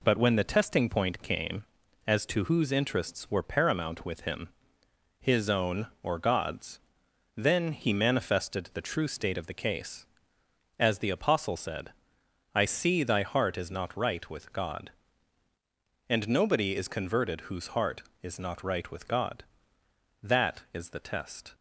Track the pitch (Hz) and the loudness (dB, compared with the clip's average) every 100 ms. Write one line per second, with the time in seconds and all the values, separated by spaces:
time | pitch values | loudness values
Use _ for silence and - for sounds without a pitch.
0 | - 104 120 113 - 208 - 160 117 - | 6 6 6 6 4 2 4 2 2 2
1 | 92 90 - 85 85 90 - _ _ _ | 0 -2 -4 -4 -2 -8 -10 _ _ _
2 | - 107 - 110 98 170 143 139 139 95 | 2 2 2 -2 2 2 2 0 0 -2
3 | 82 - - 101 - - 165 95 82 82 | -2 -10 -2 -2 0 2 2 2 -2 -6
4 | 90 80 - - - _ _ _ _ _ | -8 -6 -6 -6 -10 _ _ _ _ _
5 | _ _ - 123 104 98 90 90 110 _ | _ _ 2 2 2 0 0 -2 -6 _
6 | - 82 110 120 80 - - - _ _ | -4 0 2 2 0 -6 -14 -18 _ _
7 | _ _ _ - 127 175 165 143 - 101 | _ _ _ 0 2 2 0 -2 0 4
8 | 113 127 - 98 - 98 87 - - - | 4 2 2 0 2 -6 -6 -10 -6 -4
9 | 156 - 101 87 80 - 113 82 - - | -4 -2 -2 -2 -6 -4 -4 -4 -8 -14
10 | - _ _ _ _ _ _ - 117 101 | -20 _ _ _ _ _ _ 2 2 4
11 | 104 90 - 156 - 87 - 73 - - | -2 0 2 2 2 -4 -4 -8 -10 -20
12 | _ _ _ _ _ 98 101 - 175 180 | _ _ _ _ _ 2 2 2 2 2
13 | 120 104 95 139 104 92 85 92 90 - | 2 2 2 0 0 -2 -6 -4 -4 -2
14 | 117 87 - 76 - - 87 - - _ | -2 -2 -8 -12 -8 -4 -4 -6 -12 _
15 | _ _ _ _ _ _ _ _ _ _ | _ _ _ _ _ _ _ _ _ _
16 | _ 113 104 131 214 143 98 95 - 113 | _ 0 2 2 4 2 2 -2 -4 -4
17 | 92 113 110 80 - 90 - 120 98 - | 0 0 0 -2 -4 -8 -4 -2 -2 -4
18 | - _ 90 - 92 87 95 90 - 78 | -16 _ -10 -6 -6 -6 -2 -4 -4 -12
19 | - 123 110 - - _ _ _ _ _ | -2 0 0 -8 -18 _ _ _ _ _
20 | _ _ 104 127 101 - - 87 85 - | _ _ 2 2 2 -2 -10 -10 -8 -10
21 | - 87 71 - - - | -6 -6 -6 -14 -18 -20